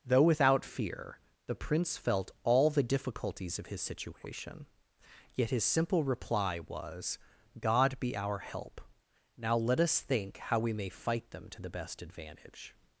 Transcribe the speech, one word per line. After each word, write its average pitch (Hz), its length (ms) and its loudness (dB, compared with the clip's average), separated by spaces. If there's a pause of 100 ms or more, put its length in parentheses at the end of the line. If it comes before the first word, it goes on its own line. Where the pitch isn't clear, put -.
Though 127 200 6
without 143 420 6
fear, - 540 -6 (280)
the 120 80 -2
prince - 420 0
felt 98 340 0 (120)
all 131 260 6
the 147 140 4
difficulties 113 760 -2
of 90 80 -10
his 95 140 -8
situation; - 840 -10 (680)
yet 117 140 0
his 117 140 0
simple 165 400 2
reply 104 560 -2
was 82 600 -8 (400)
"God 123 400 4
be 123 160 -2
our 101 240 -2
help! - 420 -10 (560)
now 113 200 0
let 120 220 2
us 165 200 2
think 101 380 -2
how - 220 0
we 113 140 0
may 104 160 -2
fight - 420 -4
them 87 180 -12
to - 120 -12
the 90 80 -6
best 85 320 -8
advantage." - 760 -14 (240)